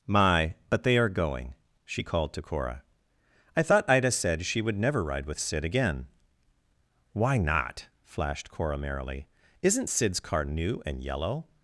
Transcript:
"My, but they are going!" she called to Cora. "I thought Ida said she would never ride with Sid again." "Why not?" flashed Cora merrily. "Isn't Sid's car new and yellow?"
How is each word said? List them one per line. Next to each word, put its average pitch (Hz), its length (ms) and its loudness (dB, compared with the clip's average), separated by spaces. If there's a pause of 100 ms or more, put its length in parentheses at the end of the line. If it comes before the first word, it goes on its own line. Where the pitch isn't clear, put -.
"My, 90 480 4 (140)
but 117 140 0
they 123 140 4
are 117 120 4
going!" 69 440 -2 (320)
she - 180 -6
called 78 300 -2
to - 80 -8
Cora. 65 420 -6 (720)
"I 160 80 2
thought 202 260 4
Ida 131 220 6
said 85 340 0
she - 160 -2
would 107 160 -2
never 120 260 0
ride 69 220 -4
with 73 140 -6
Sid 78 240 -2
again." 82 440 0 (1040)
"Why 123 240 2
not?" 78 500 0 (160)
flashed - 460 -6
Cora 78 280 -4
merrily. 69 500 -6 (340)
"Isn't 220 280 0
Sid's 101 320 0
car 78 240 -2
new 82 420 -2
and 67 160 -6
yellow?" 78 440 -4 (180)